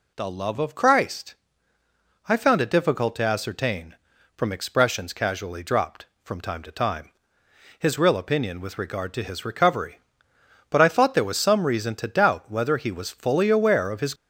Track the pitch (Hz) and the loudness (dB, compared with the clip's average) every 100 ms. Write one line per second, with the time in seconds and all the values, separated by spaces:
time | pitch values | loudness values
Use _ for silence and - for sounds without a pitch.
0 | _ - 98 92 101 110 151 - 254 277 | _ -10 -8 -4 -6 -4 -6 2 4 4
1 | - - - - _ _ _ _ _ _ | 0 -8 -14 -20 _ _ _ _ _ _
2 | _ _ - 226 277 220 117 170 160 123 | _ _ -2 2 4 4 4 4 2 2
3 | 117 - 113 107 - 98 131 95 82 - | 0 0 0 0 -4 -4 -4 -4 -10 -20
4 | _ _ _ - 110 95 - 131 123 - | _ _ _ -6 -4 -4 -4 2 2 0
5 | 90 - 107 92 92 87 87 120 78 - | -10 -4 -2 -2 -8 -10 -2 -2 -2 -10
6 | - _ - 95 - 82 80 - 117 80 | -20 _ -10 -8 -6 -10 -12 -4 -4 -4
7 | - _ _ _ _ _ - _ 160 143 | -12 _ _ _ _ _ -20 _ -2 2
8 | 156 104 - 147 107 87 95 - 90 101 | 2 2 0 -2 -2 -6 -8 -8 -8 -6
9 | 92 120 95 90 113 - 175 135 78 - | -6 -8 -8 -10 -10 2 2 2 -10 -14
10 | _ _ _ _ _ _ _ 147 160 - | _ _ _ _ _ _ _ 6 6 6
11 | 262 208 98 98 - 214 160 113 110 110 | 4 4 0 0 2 2 2 -2 -2 -6
12 | 117 - 196 87 - 107 120 151 120 87 | -4 4 4 2 -6 -4 0 0 -2 -6
13 | 90 - 127 147 208 220 214 165 92 107 | -10 -4 0 2 2 2 4 2 0 -4
14 | 143 - | -6 -6